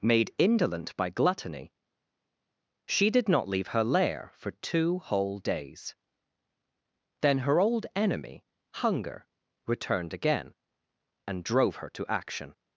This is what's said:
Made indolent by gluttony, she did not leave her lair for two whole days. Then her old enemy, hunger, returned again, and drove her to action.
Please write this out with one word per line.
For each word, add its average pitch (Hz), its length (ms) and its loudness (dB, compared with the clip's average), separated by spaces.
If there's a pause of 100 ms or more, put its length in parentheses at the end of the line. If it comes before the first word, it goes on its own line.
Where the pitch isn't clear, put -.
Made 113 380 4
indolent 104 580 2
by 90 140 0
gluttony, 92 640 -2 (1160)
she 208 240 2
did 220 180 2
not 143 180 4
leave 95 220 -2
her 113 160 0
lair 117 480 0
for - 200 -8
two 170 460 -2
whole 98 400 0
days. 80 600 -6 (1200)
Then 139 180 4
her 143 220 2
old 220 260 0 (100)
enemy, 110 480 -2 (300)
hunger, 147 520 -2 (400)
returned 95 480 -2
again, 92 400 -2 (720)
and 92 160 -4
drove 113 340 2
her 76 140 -10
to - 160 -8
action. 90 480 -6 (220)